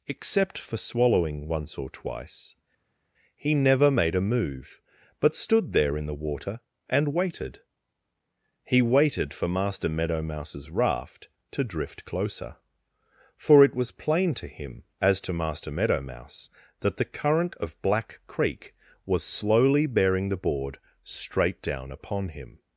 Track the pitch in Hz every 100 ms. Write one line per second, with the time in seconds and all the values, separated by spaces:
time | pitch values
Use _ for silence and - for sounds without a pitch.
0 | - 139 - 196 190 - - 110 - 120
1 | 123 98 80 76 76 80 76 - 67 -
2 | 60 58 - - - _ _ _ _ _
3 | _ _ _ _ 147 151 135 131 143 131
4 | 82 92 98 120 80 67 67 - _ _
5 | _ _ 147 - - 226 156 87 73 76
6 | 76 73 76 71 - 113 _ _ - 135
7 | 151 156 185 - 65 - _ _ _ _
8 | _ _ _ _ _ _ - 127 117 135
9 | 156 - 76 - 87 90 98 - 85 78
10 | 82 80 80 76 73 73 73 87 120 64
11 | 64 - - _ _ - 123 82 71 -
12 | - 87 101 - 60 - _ _ _ _
13 | _ _ _ _ - 147 139 123 123 -
14 | - 165 185 131 76 - 69 57 - _
15 | 98 95 - 85 80 78 - 76 110 76
16 | 65 60 62 - - _ _ _ 104 -
17 | 127 - 147 160 175 - 85 - 98 107
18 | - - - - 113 65 - _ _ _
19 | - 90 - - 104 113 135 143 151 110
20 | 95 92 98 95 85 71 67 - _ _
21 | - - - - 90 - - 69 67 67
22 | - 101 95 69 60 53 _